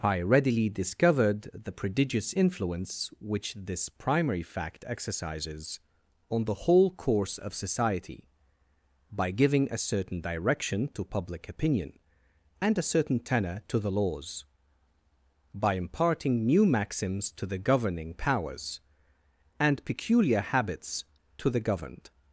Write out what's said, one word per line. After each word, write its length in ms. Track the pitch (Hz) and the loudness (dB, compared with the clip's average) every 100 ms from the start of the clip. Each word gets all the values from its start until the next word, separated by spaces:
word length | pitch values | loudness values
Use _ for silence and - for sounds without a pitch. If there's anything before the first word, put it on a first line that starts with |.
I 180 | 104 92 | 0 0
readily 460 | 90 131 135 117 110 | 4 4 4 2 0
discovered 840 | 104 - - 175 143 107 104 - | 0 -4 4 4 6 4 2 -6
the 180 | 110 107 | -12 -12
prodigious 640 | - - 117 139 113 - | -6 -2 0 2 0 0
influence 760 | 190 185 185 90 87 92 - - - | 2 2 2 -4 -4 -4 -6 -6 -8
which 340 | 104 104 - 107 | -4 -4 -4 -10
this 320 | 95 90 - | -8 -6 -6
primary 560 | _ - 156 156 90 | _ -2 0 2 -2
fact 400 | 85 - 80 - - | -4 -6 -8 -10 -10
exercises 960 | 120 - - 80 78 78 78 78 - _ _ _ _ _ | -8 -4 -4 -4 -6 -8 -6 -6 -8 _ _ _ _ _
on 140 | 117 | -2
the 240 | 107 101 - | 0 -2 4
whole 240 | 180 190 | 6 6
course 440 | 185 - 107 98 - | 2 2 2 2 -4
of 180 | 104 | -6
society, 760 | - 98 - 117 92 - 64 _ _ _ _ _ _ _ _ _ | -4 -4 0 0 0 -4 -16 _ _ _ _ _ _ _ _ _
by 220 | 101 92 | -2 -2
giving 360 | 98 139 143 135 | 2 4 4 2
a 60 | 113 | -2
certain 420 | - 104 92 87 | 0 -2 -2 -4
direction 680 | 85 85 95 143 - 98 139 | -4 -2 0 0 -2 -2 -2
to 100 | - | -4
public 440 | 90 104 90 85 - | -4 -4 -4 -10 -10
opinion, 500 | - 160 123 73 - _ _ _ _ _ _ | -2 2 2 -2 -12 _ _ _ _ _ _
and 180 | 202 208 | 0 0
a 40 | |
certain 360 | - 165 151 123 | 2 0 2 -2
tenor 440 | - 123 90 92 - | 2 0 0 -4 -4
to 140 | 117 | -2
the 100 | 101 | 0
laws; 540 | 98 98 73 73 - - _ _ _ _ _ _ _ _ _ _ | 0 0 -2 -8 -10 -12 _ _ _ _ _ _ _ _ _ _
by 220 | 101 104 | -2 0
imparting 720 | 95 87 - 170 160 143 120 113 | 0 -4 0 0 2 0 2 4
new 180 | 175 | 4
maxims 680 | 214 117 101 - 95 98 - | 4 2 0 -4 -4 -4 -6
to 120 | - | -6
the 140 | 95 95 | -6 -4
governing 560 | 98 131 110 85 80 | 0 2 0 -4 -8
powers, 680 | 82 147 123 76 67 - - _ _ _ _ _ _ _ _ | -4 -2 -2 -4 -8 -8 -10 _ _ _ _ _ _ _ _
and 260 | 147 143 | 0 0
peculiar 560 | - 131 - 240 175 107 | -4 -8 2 4 4 2
habits 680 | 92 135 104 80 - - - _ _ - | 2 0 0 -6 -6 -8 -8 _ _ -4
to 120 | 135 | -2
the 100 | 120 | 0
governed. 500 | 110 95 69 62 - _ _ | 0 -2 -4 -14 -20 _ _